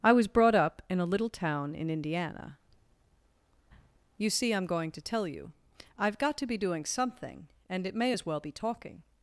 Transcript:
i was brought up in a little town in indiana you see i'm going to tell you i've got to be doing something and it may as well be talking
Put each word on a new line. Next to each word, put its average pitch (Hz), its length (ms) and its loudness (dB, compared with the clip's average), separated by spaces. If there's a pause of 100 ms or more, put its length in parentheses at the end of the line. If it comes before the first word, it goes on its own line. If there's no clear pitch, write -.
i 226 100 8
was 240 140 6
brought 226 280 6
up 160 340 4
in 185 100 0
a 175 60 2
little 202 240 0
town 147 460 -4
in 160 160 -4
indiana 156 640 -4 (1600)
you 208 140 2
see 240 200 2
i'm 190 140 0
going 165 260 -2
to 156 100 -14
tell 214 260 -2
you 139 240 -10 (460)
i've 208 200 0
got 294 220 0
to 269 80 -4
be 233 100 -2
doing 175 280 -2
something - 640 -6 (220)
and 185 160 -4
it 190 100 -6
may 233 160 2
as 208 140 -2
well 156 140 -2
be 147 120 -8
talking - 520 -8 (200)